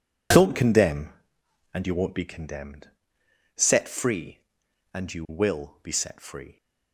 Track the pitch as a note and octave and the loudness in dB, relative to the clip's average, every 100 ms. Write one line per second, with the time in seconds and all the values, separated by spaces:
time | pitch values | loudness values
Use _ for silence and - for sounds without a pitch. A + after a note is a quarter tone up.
0 | _ _ _ E3+ F#3+ - A#2+ G#2+ F#2 D2 | _ _ _ 6 6 4 4 6 4 0
1 | D2 - _ _ _ _ _ F#2 F#2 F2 | -10 -18 _ _ _ _ _ -8 -4 -2
2 | F#2+ - E2+ - D2 D2 C#2+ C#2+ - _ | -2 -4 -8 -10 -12 -12 -12 -18 -20 _
3 | _ _ _ _ _ - - B2+ - - | _ _ _ _ _ -2 2 2 0 -4
4 | B2+ G2 C#2+ - _ _ _ _ _ F#2+ | -2 -2 -8 -18 _ _ _ _ _ -10
5 | F2+ E2+ D#2+ D#2+ G#2 D#2 C#2+ _ - - | -8 -10 -12 -2 0 0 -10 _ -8 -6
6 | - - - C#2+ C#2 _ _ _ _ | -6 -12 -16 -16 -16 _ _ _ _